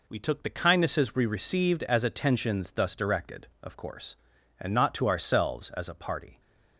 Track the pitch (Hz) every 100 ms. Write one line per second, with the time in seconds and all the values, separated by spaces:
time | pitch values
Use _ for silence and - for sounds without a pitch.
0 | _ 107 - 147 107 - 175 180 165 -
1 | 131 - 113 104 - 185 180 165 - 120
2 | 117 - 143 123 117 98 90 - 92 -
3 | 101 92 - - - _ - - - -
4 | - - _ _ _ _ 92 110 135 -
5 | 117 87 - 120 80 60 - - 87 85
6 | - 80 - - _ _ _